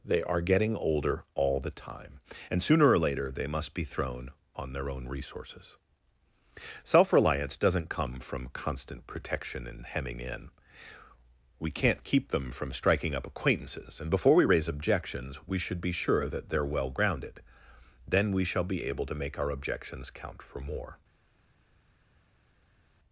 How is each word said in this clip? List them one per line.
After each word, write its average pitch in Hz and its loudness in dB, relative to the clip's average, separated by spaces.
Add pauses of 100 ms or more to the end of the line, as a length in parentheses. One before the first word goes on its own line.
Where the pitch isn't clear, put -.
They 90 2
are 85 0
getting 98 4
older 73 0 (100)
all 67 2
the 67 -4
time, - -14 (280)
and 92 0
sooner 151 6
or 107 8
later 69 2
they 65 -4
must 78 -4
be 82 -2
thrown 65 -4 (240)
on 67 -8
their 67 -4
own 67 -6
resources. - -10 (1040)
Self 185 8
reliance 76 4
doesn't 92 2
come 64 -4
from 64 -8
constant 67 -6
protection - -6
and 57 -12
hemming 62 -6
in. 60 -8 (1080)
We 82 -2
can't - 0
keep 135 2
them 67 -2
from 67 -6
striking 80 2
up 67 -4
acquaintances, - -4
and 80 -4
before 95 6
we 170 8
raise 82 4
objections 73 -2
we 92 0
should 90 -2
be 90 0
sure 80 2
that 76 -6
they're 76 0
well 67 0
grounded; 71 -2 (680)
then 101 4
we 95 2
shall 90 0
be 92 -2
able 67 -2
to 76 -6
make 71 -4
our 73 0
objections 67 -6
count - -12
for - -12
more." 69 -8 (2250)